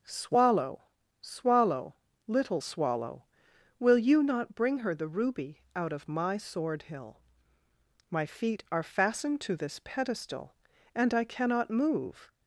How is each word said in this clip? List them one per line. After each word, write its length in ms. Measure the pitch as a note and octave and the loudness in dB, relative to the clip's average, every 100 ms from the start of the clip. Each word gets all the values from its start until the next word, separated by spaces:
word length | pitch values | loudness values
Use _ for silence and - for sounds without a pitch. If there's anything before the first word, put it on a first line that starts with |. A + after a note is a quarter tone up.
Swallow, 760 | - - - A#3+ B3 G3 C3+ - _ _ _ _ | -12 -12 2 4 6 4 0 -10 _ _ _ _
Swallow, 720 | - - B3 A#3+ A3 C3 - - _ _ - | -18 -2 4 6 4 0 -6 -16 _ _ -2
little 340 | A#3+ C4+ D#3 | -2 0 -4
Swallow, 680 | - - C#3+ A#2+ A#2 C3 _ _ _ _ _ _ | -4 -2 -2 0 -4 -10 _ _ _ _ _ _
will 200 | B3 A#3+ | 6 6
you 240 | A3+ D4+ | 6 6
not 320 | C#4+ A#3+ A#3 | 4 0 -4
bring 240 | - A#3+ C#4 | -2 -2 0
her 160 | A3 | -4
the 140 | D#3 D#3 | -4 -4
ruby 520 | E3+ B3+ B3 C#3 D3+ _ | -2 -2 -2 -8 -12 _
out 180 | F3+ E3+ | -6 -4
of 160 | D3 - | -6 -4
my 280 | D#3 F3+ G3+ | -2 -2 -4
sword 460 | - F3+ D#3+ D#3 | -6 -4 -4 -4
hill? 380 | - C#3+ A2+ - _ _ _ _ _ _ _ _ _ | -8 -12 -14 -20 _ _ _ _ _ _ _ _ _
My 160 | D#3+ D3+ | -2 -2
feet 380 | - A3+ A3 - | -2 -2 -2 -2
are 120 | E3+ | -4
fastened 580 | D#3+ - G3 A#3 D4 D4 | -2 2 2 2 -4 -4
to 140 | - E3 | -2 -4
this 240 | D3 - | -4 -8
pedestal 680 | - - B3+ A3+ - C#3 - _ _ _ _ | -10 -4 -4 -4 -8 -10 -12 _ _ _ _
and 180 | - B3 | 0 2
I 120 | A#3 | 2
cannot 460 | A#3 - B3 A#3+ - | -2 -2 0 0 0
move.' 600 | A3 D4+ A#3+ B2+ - - _ | 0 0 0 -4 -10 -20 _